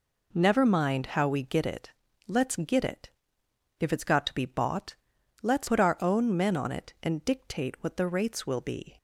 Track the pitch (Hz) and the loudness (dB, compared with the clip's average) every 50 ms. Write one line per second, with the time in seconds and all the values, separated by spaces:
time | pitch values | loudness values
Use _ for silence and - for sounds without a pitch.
0 | _ _ _ _ _ _ - 175 175 196 208 254 269 233 196 165 151 139 135 135 | _ _ _ _ _ _ 0 2 4 4 4 4 4 4 4 4 2 0 0 -2
1 | 127 - - 156 143 143 139 143 131 - - 160 151 110 - - - - _ _ | -4 -2 -2 0 0 2 0 -2 -4 0 -2 -2 -2 -2 -6 -8 -14 -18 _ _
2 | _ _ _ _ _ - 185 247 262 262 - - 165 - 254 262 - - - _ | _ _ _ _ _ -2 0 0 0 0 -2 -6 -2 0 0 0 0 0 -6 _
3 | - - _ _ _ _ _ _ _ _ _ _ _ _ _ _ 170 151 160 151 | -18 -20 _ _ _ _ _ _ _ _ _ _ _ _ _ _ -2 -2 -2 -2
4 | - - 160 143 - - - 147 127 127 _ 135 123 127 - 196 - - - _ | 0 2 2 2 2 -2 -4 -4 -6 -4 _ -2 -2 0 -2 -6 -8 -10 -20 _
5 | _ _ _ _ _ _ _ _ - 214 262 277 - - 226 - 202 175 160 - | _ _ _ _ _ _ _ _ -2 0 0 0 0 0 2 4 4 2 2 0
6 | 180 180 196 226 240 240 190 170 180 214 185 139 123 - 131 - - - - _ | 0 0 2 2 2 0 2 2 2 0 0 0 -2 -4 -6 -8 -10 -14 -20 _
7 | - 165 165 156 _ - 262 - _ _ - - 131 131 - _ - 160 - - | -4 -4 -4 -2 _ -2 -2 -2 _ _ -8 -6 -6 -6 -6 _ -8 -8 -4 -2
8 | 180 180 175 185 214 226 - - - - 131 123 - - 120 - - - - _ | -4 -2 0 -2 -2 -4 -6 -8 -6 -4 -6 -4 -4 -6 -8 -8 -10 -14 -18 _